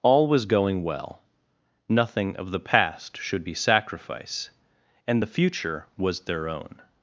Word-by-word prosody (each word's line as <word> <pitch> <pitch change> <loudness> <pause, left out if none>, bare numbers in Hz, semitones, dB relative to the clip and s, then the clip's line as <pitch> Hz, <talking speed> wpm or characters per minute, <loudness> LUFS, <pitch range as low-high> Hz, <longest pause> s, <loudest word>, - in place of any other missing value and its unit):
All 140 +5 +7
was 140 -6 +3
going 100 -3 +2
well. 80 -4 -6 0.7
Nothing 115 -4 +1
of 95 0 -9
the 95 - -2
past - - +2
should - - -4
be - - -9
sacrifice, - - 0 0.6
and 120 -2 +2
the 105 - 0
future 155 - -1
was 95 -2 -1
their 85 -3 -4
own. 80 -2 -9
100 Hz, 145 wpm, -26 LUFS, 90-120 Hz, 0.7 s, All